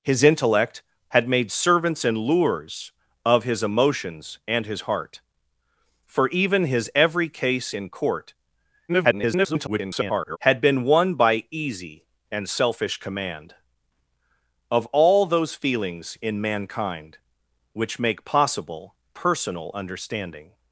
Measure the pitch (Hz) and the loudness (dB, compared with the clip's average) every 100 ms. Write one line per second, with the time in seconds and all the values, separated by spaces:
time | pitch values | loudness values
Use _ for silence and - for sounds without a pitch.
0 | - 131 139 240 123 104 117 - _ _ | 0 6 6 6 4 4 2 -4 _ _
1 | _ 123 120 127 113 - 175 175 170 156 | _ 2 4 0 0 -2 2 2 2 0
2 | 123 110 113 175 151 82 80 - - _ | -2 0 0 2 2 -2 -8 -16 -16 _
3 | _ _ 117 120 120 110 104 107 143 135 | _ _ 2 2 2 -2 0 2 2 0
4 | 92 80 - - - 117 104 101 - 98 | -8 -12 -16 -16 -4 -4 -4 -8 -4 -6
5 | - - _ _ _ _ _ _ _ _ | -6 -18 _ _ _ _ _ _ _ _
6 | _ - 131 180 190 196 160 123 110 143 | _ 0 0 0 2 2 2 0 0 2
7 | 160 170 170 - 127 127 - 104 95 - | 2 2 -4 -2 -2 -2 -4 -8 -10 -4
8 | 143 82 - _ _ _ _ _ - 180 | -2 -2 -8 _ _ _ _ _ -2 2
9 | 151 101 113 180 190 156 - 104 95 92 | 4 2 0 0 0 0 -2 -4 -4 -4
10 | 104 101 80 - 131 127 143 135 120 156 | -2 -2 -4 0 2 4 2 2 4 4
11 | 185 147 117 113 - 160 151 95 85 78 | 2 4 4 2 -4 -10 -8 -8 -12 -18
12 | _ _ _ 107 95 - 123 110 101 - | _ _ _ -8 -6 0 0 0 -4 -4
13 | 104 98 95 80 78 _ _ _ _ _ | -6 -6 -6 -8 -16 _ _ _ _ _
14 | _ _ _ _ _ _ _ 117 113 147 | _ _ _ _ _ _ _ -2 0 4
15 | 165 202 185 170 156 - 143 120 95 85 | 6 6 4 0 0 -4 -2 -2 -2 -6
16 | 80 - 113 104 107 104 98 - 101 82 | -12 -8 -4 -2 -2 -4 -6 -6 -6 -6
17 | 78 - _ _ _ _ _ 107 110 - | -14 -20 _ _ _ _ _ -6 -6 -2
18 | 117 107 - 147 139 - 82 80 95 _ | -2 -2 0 2 2 -2 -8 -12 -14 _
19 | _ - 175 170 - 90 80 101 92 92 | _ -6 -4 -2 -4 -6 -8 -10 -8 -10
20 | - 110 92 76 80 _ _ | -8 -8 -8 -12 -20 _ _